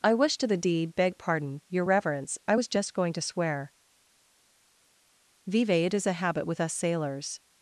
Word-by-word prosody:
I 215 Hz, -, +7 dB
wish 290 Hz, +6 st, +4 dB
to 260 Hz, -, 0 dB
the 200 Hz, -4 st, +2 dB
deed, 165 Hz, -2 st, 0 dB
Beg 185 Hz, 0 st, +2 dB
pardon, 145 Hz, -4 st, -3 dB
your 180 Hz, -1 st, 0 dB
reverence, 165 Hz, -7 st, +1 dB
I 210 Hz, -, +5 dB
was 235 Hz, +2 st, +3 dB
just 200 Hz, -3 st, -1 dB
going 180 Hz, -3 st, 0 dB
to 170 Hz, -, -5 dB
swear; 150 Hz, -5 st, -2 dB, 1.7 s
vive 220 Hz, +3 st, +2 dB
it 175 Hz, +1 st, +3 dB
is 205 Hz, -1 st, 0 dB
a 195 Hz, -, +3 dB
habit 180 Hz, -1 st, -1 dB
with 165 Hz, 0 st, -4 dB
us 165 Hz, -1 st, 0 dB
sailors." 150 Hz, -5 st, -2 dB
175 Hz, 180 wpm, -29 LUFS, 165-195 Hz, 1.7 s, I